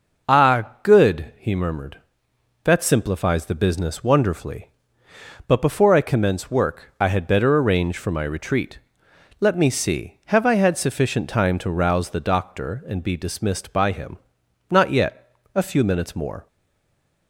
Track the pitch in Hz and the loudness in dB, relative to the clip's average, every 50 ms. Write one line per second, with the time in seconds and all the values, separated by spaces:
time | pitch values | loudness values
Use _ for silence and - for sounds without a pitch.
0 | _ _ _ _ _ - 135 143 143 131 127 120 110 - - _ _ 196 208 208 | _ _ _ _ _ 2 4 4 6 4 2 0 -2 -8 -14 _ _ 6 8 8
1 | 156 107 85 76 76 - - _ - 113 98 90 90 85 80 73 69 69 - - | 8 6 2 -2 -8 -14 -16 _ -4 -4 -2 -2 -2 -4 -4 -6 -10 -14 -18 -20
2 | _ _ _ _ _ _ _ _ _ _ _ _ _ - 170 170 - - 147 117 | _ _ _ _ _ _ _ _ _ _ _ _ _ 0 0 2 2 0 0 0
3 | - 104 92 - - 92 85 82 - - 92 80 101 92 82 87 90 80 - - | 0 -2 -4 -2 0 -2 -2 -2 -2 -6 -4 0 0 0 0 -2 -4 -6 -6 -6
4 | - 117 139 147 123 98 82 - - - 78 - - _ _ _ _ _ _ _ | 0 2 2 2 2 0 -2 -4 -8 -12 -12 -12 -16 _ _ _ _ _ _ _
5 | _ _ - - - - - - - - 131 123 - 147 - - 202 208 190 151 | _ _ -20 -20 -20 -20 -20 -20 0 0 0 0 0 -4 0 2 4 4 4 4
6 | - - - 117 101 98 92 90 - - 123 131 101 73 - - - _ _ _ | 2 0 0 0 2 0 -2 -2 -6 -4 -2 0 0 0 -4 -10 -20 _ _ _
7 | 98 92 98 98 85 - 98 101 113 131 147 151 135 110 92 90 87 87 87 - | -2 0 0 -2 0 0 0 2 2 2 2 2 2 2 2 2 0 -2 -4 -6
8 | - 101 85 78 76 73 76 80 - - 139 123 82 - - - _ _ _ _ | -6 -6 -4 -4 -4 -6 -6 -8 -6 -4 -4 -4 -4 -6 -14 -20 _ _ _ _
9 | _ _ _ _ _ _ _ _ 202 208 180 175 160 135 - - - 107 82 65 | _ _ _ _ _ _ _ _ 0 0 2 2 0 0 0 -2 -4 -4 -4 -4
10 | 57 - _ _ _ - 202 220 214 247 233 202 190 185 165 - - 139 - - | -6 -12 _ _ _ 0 0 2 2 2 2 2 2 2 0 0 -4 -6 0 0
11 | 135 - - 120 85 - - 117 98 92 90 87 - 98 82 87 87 87 90 90 | -2 -2 0 -6 -6 -4 -2 0 0 2 0 -2 -2 -4 -2 0 0 2 0 0
12 | 87 - - 85 78 98 92 92 - - _ - 67 67 92 131 170 160 104 90 | -2 -4 -8 -6 -2 -2 -2 -2 -2 -6 _ -10 -8 -8 -8 -10 -10 -8 -8 -6
13 | 82 98 90 80 - 85 - - 110 101 92 - - - _ 98 98 101 92 - | -4 -6 -6 -6 -6 -10 -8 -4 -4 -4 -4 -4 -8 -6 _ -2 -2 -2 -2 -6
14 | 69 - - - _ _ _ _ _ _ _ _ _ _ 175 190 180 - 143 127 | -12 -14 -16 -20 _ _ _ _ _ _ _ _ _ _ 2 2 2 2 0 0
15 | 92 - - - _ _ _ _ _ _ _ 196 180 - - 147 120 98 92 87 | 0 -2 -4 -12 _ _ _ _ _ _ _ -4 -4 0 0 0 2 2 0 -2
16 | 85 - - 87 76 65 50 - - _ _ _ _ _ _ _ _ _ _ _ | -4 -6 -6 -8 -8 -8 -8 -12 -16 _ _ _ _ _ _ _ _ _ _ _
17 | _ _ _ _ _ | _ _ _ _ _